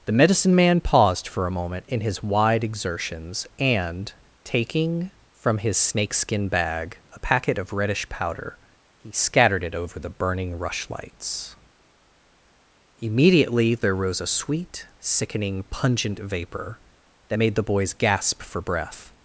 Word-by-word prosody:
The - - -3
medicine 180 - +6
man 175 -1 +6
paused 100 - +4
for 95 - -3
a 90 - -3
moment 90 0 -6
in 125 -4 -3
his 105 -3 -4
wide 110 +2 +2
exertions, 90 -5 -5
and, 100 -8 0 0.3
taking 165 +9 -1 0.2
from 115 -3 0
his 110 -3 0
snakeskin 105 0 +1
bag 80 -3 -2 0.2
a - - -19
packet - - +1
of 100 0 -7
reddish 100 0 -2
powder, - - -7 0.4
he 110 - -19
scattered 110 -5 +4
it 85 -2 -6
over 85 0 -8
the - - -9
burning 90 -1 -4
rushlights. 90 - -7 1.4
Immediately 120 - +4
there 105 -5 0
rose 95 -1 -2
a 90 - -6
sweet, 150 - -2
sickening, 100 -3 -2
pungent 110 -2 -1
vapor, 95 -4 -8 0.5
that 105 - -2
made 110 -1 +2
the 110 - +2
boys 100 -3 0
gasp - - +1
for - - -8
breath. - - -6
105 Hz, 135 wpm, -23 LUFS, 90-120 Hz, 1.4 s, medicine